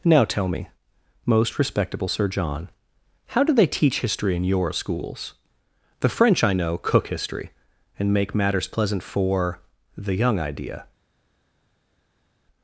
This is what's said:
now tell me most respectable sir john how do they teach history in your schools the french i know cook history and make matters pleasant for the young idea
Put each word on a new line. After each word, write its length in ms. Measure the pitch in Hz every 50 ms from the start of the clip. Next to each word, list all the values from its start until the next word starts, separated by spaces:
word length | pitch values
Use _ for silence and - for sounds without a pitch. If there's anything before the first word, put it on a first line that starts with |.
| -
now 220 | 175 160 143 113
tell 220 | - - 107 95
me 220 | 92 85 65 92 - _ _ _ _ _ _ _ _ _ _ _
most 340 | 117 113 110 110 - - -
respectable 480 | 139 - - 107 92 - - 95 95
sir 220 | 92 - - 104 95
john 420 | - 101 87 76 71 71 82 - _ _ _ _ _ _ _ _ _ _ _ _
how 160 | - 240 277
do 80 | 294
they 140 | 277 247 190
teach 340 | 147 - - 160 139 - -
history 340 | - 107 - - - 98 90
in 80 | 87 90
your 280 | 92 95 95 90 82
schools 640 | - - - - 87 82 - - - - - - - _ _ _ _ _ _ _ _ _ _ _ _ _
the 80 | - 123
french 340 | - - 226 240 185 -
i 120 | - 104 95
know 240 | 92 87 82 85 85
cook 300 | - - - 113 - -
history 440 | 90 - - - - - - - _ _ _ _ _ _ _ _ _ -
and 160 | 101 101 101
make 200 | 101 101 - -
matters 340 | 104 101 98 98 92 - -
pleasant 340 | - - 107 98 104 95
for 580 | - - - 101 95 95 95 92 90 90 87 - _ _ _ _ _ _ _
the 200 | - 101 104 95
young 240 | 92 120 127 110 90
idea 460 | 78 71 71 76 71 55 50 - - - _ _ _ _ _ _ _ _ _ _ _ _ _ _ _ _ _ _ _ _ _ _ _ _ _ _ _ _ _ _ _ _ _ _